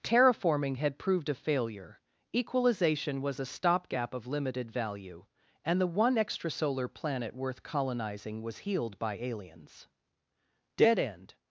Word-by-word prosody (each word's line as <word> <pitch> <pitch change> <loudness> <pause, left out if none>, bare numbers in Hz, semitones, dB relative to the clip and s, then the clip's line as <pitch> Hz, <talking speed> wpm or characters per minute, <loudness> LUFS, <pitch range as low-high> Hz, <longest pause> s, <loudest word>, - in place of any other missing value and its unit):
Terraforming 170 - +5
had 145 0 0
proved 180 -6 0
a - - +2
failure, 115 - -3 0.3
equalization 200 - +2
was 140 -2 -3
a 135 - -2
stopgap 170 -6 0
of 125 -2 -7
limited 130 -4 -3
value, 100 -6 -5 0.4
and 170 +3 +2
the 185 - +3
one 220 +9 +3
extrasolar 155 - -1
planet 125 -7 -4
worth 130 0 -5
colonizing 110 -6 -3
was 115 -1 -7
healed 160 - -2
by 105 -1 -3
aliens. 100 -10 -9 0.9
Dead 230 0 +7
end. 95 -6 -3
135 Hz, 130 wpm, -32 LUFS, 115-170 Hz, 0.9 s, Dead